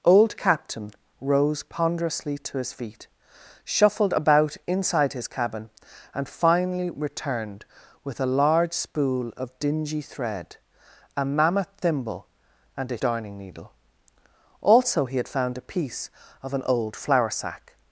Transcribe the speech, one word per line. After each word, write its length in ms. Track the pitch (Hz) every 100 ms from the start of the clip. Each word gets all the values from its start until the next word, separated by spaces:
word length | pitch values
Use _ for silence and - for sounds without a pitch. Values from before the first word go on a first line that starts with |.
Old 320 | 170 196 220
Captain 540 | - 202 160 - 131 104 - _ _
rose 420 | 135 139 147 151
ponderously 720 | - - 165 170 165 - 151 143
to 180 | - 135
his 160 | 123
feet, 380 | - 113 - - _ _ - - -
shuffled 480 | - - 208 - 202
about 420 | - 151 151 151 -
inside 460 | - 185 185 165 139
his 160 | 131 -
cabin 440 | - 120 113 110 _ - - -
and 140 | - 139
finally 600 | - 165 175 180 180 180
returned 760 | - 147 - 151 120 107 98 - - - _
with 160 | 139 120
a 120 | 131
large 400 | 131 147 160 170
spool 600 | - - 156 135 127 120
of 240 | - 127 _
dingy 420 | 147 156 151 151
thread, 540 | - - 120 101 82 - _ _ _ - _ -
a 80 |
mammoth 460 | 139 147 160 196 180 _
thimble, 480 | 170 147 113 92 - _ _ _ _ -
and 160 | 127
a 100 | 117
darning 400 | 127 117 107 101
needle. 360 | 95 - 107 _ _ _ _ _ _ _ _ _
Also, 440 | - 233 247 170
he 140 | 127 131
had 100 | 120
found 280 | 139 127 127
a 120 | -
piece 420 | 185 135 - - _ - -
of 100 | 135
an 120 | 135
old 320 | - 120 110 -
flour 340 | - 131 113
sack. 480 | - 92 - - _ _